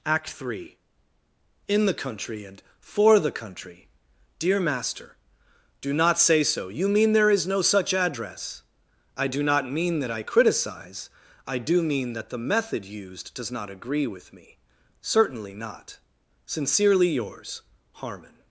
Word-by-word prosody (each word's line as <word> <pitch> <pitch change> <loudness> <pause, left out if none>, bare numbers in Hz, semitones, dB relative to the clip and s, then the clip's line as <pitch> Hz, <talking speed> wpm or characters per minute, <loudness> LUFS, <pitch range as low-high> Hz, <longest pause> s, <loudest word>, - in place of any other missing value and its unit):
Act 155 0 0
three. 125 -6 -9 0.9
In 210 +1 +2
the 195 - +2
country 110 -6 -7
and 95 -1 -17 0.2
for 215 0 +5
the 150 -6 -1
country. 90 -5 -12 0.5
Dear 190 +4 +2
Master. 145 -10 -3 0.6
Do 140 0 -4
not 165 +2 +3
say 165 -3 +6
so. 105 -8 0
You 180 - -2
mean 215 +2 +4
there 215 -1 +5
is 200 -5 +3
no 195 +1 0
such 195 +1 +3
address. 160 - -3 0.5
I 135 +1 -1
do 135 +2 -3
not 145 -3 +1
mean 165 +2 -1
that 125 -4 -4
I 110 -1 -5
criticize. - - +1 0.4
I 125 -1 -3
do 170 +8 +1
mean 135 -6 -2
that 110 -1 -9
the 125 - -6
method 215 - -1
used 95 -2 -12
does 125 -2 -6
not 115 -5 -7
agree 135 +10 -3
with 95 -2 -12
me. - - -24 0.4
Certainly 120 - +1
not. 110 0 -12 0.5
Sincerely 180 +5 +3
yours. 120 -10 -6 0.3
Harmon. - - -12
145 Hz, 150 wpm, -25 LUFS, 115-180 Hz, 0.9 s, say